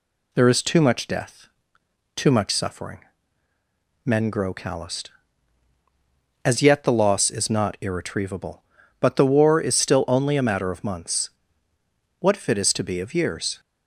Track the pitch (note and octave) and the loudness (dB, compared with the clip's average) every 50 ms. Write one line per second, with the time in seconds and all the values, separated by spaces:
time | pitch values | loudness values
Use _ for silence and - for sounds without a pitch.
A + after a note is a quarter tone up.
0 | _ _ _ _ _ _ _ - B2 B2 B2 - - - - F3 D#3 B2+ A2+ - | _ _ _ _ _ _ _ 4 4 6 4 2 -2 2 2 4 4 4 2 0
1 | - - F#2 F2+ F#2+ - _ - - _ _ _ _ _ _ _ _ _ _ _ | -4 -6 -8 -8 -8 -12 _ -20 -20 _ _ _ _ _ _ _ _ _ _ _
2 | _ _ _ - - D#3 C3 A2+ G2 - - - G2 F#2+ - - F#2+ F#2+ - - | _ _ _ 0 2 4 4 4 2 0 -4 -4 -4 -6 -8 -10 -14 -14 -14 -18
3 | _ _ _ _ _ _ _ _ _ _ _ _ _ _ _ _ _ _ _ _ | _ _ _ _ _ _ _ _ _ _ _ _ _ _ _ _ _ _ _ _
4 | _ B2 A2+ A2 A2 A2 G2 G#2+ F#2+ F#2+ F2+ - - F#2 F2 E2+ E2 F2+ - - | _ 0 0 0 0 -2 -2 -2 -4 -4 -6 -8 -8 -8 -8 -8 -10 -10 -12 -12
5 | - - _ _ _ _ _ _ _ _ _ _ _ _ _ _ _ _ _ _ | -12 -14 _ _ _ _ _ _ _ _ _ _ _ _ _ _ _ _ _ _
6 | _ _ _ _ _ _ _ _ _ C#3 B2 - C#3+ C#3+ C#3+ - - C#3+ B2 A2 | _ _ _ _ _ _ _ _ _ 0 0 4 6 4 4 4 2 0 2 2
7 | G#2+ G2+ G2 F#2+ - - - A2 - - A2+ G#2+ G#2 G2 - _ - G2 F#2 F2 | 2 2 2 0 -2 -4 -4 -6 -4 -2 0 0 -2 -2 -4 _ -8 -6 -6 -6
8 | E2 - - A2 G2 F#2 G2 F#2 - E2+ E2 _ _ _ _ _ _ _ _ _ | -8 -6 -6 -6 -6 -6 -8 -10 -10 -12 -12 _ _ _ _ _ _ _ _ _
9 | - B2+ - - C#3+ C3+ C3+ C#3+ D3+ D#3 D#3 D#3+ - B2 A#2+ - - - D3 C3+ | 0 0 2 2 2 4 6 4 4 4 4 2 0 -2 -2 -2 2 2 2 2
10 | C3+ - B2+ C3 C#3 C#3+ D3 C#3+ B2+ A#2 G2+ F#2+ G2 F#2 F2+ - - G#2+ F#2+ F2 | 4 2 0 0 2 0 -2 0 0 0 -2 -2 -2 -4 -6 -6 -6 -8 -8 -8
11 | F2 - - - - - _ _ _ _ _ _ _ _ _ _ _ _ _ _ | -8 -6 -6 -6 -6 -8 _ _ _ _ _ _ _ _ _ _ _ _ _ _
12 | _ _ _ _ - F#3+ G3+ - - - A#2 G2+ F#2+ - - - G2+ F#2+ F#2 F2 | _ _ _ _ 0 0 0 0 -2 -4 -2 0 0 -2 -2 -2 -4 -6 -6 -6
13 | F#2 A#2+ - E3+ E3 A#2 E2 D#2+ - - - - _ _ _ _ _ | -6 -6 -4 -4 -4 -4 -6 -6 -8 -10 -10 -10 _ _ _ _ _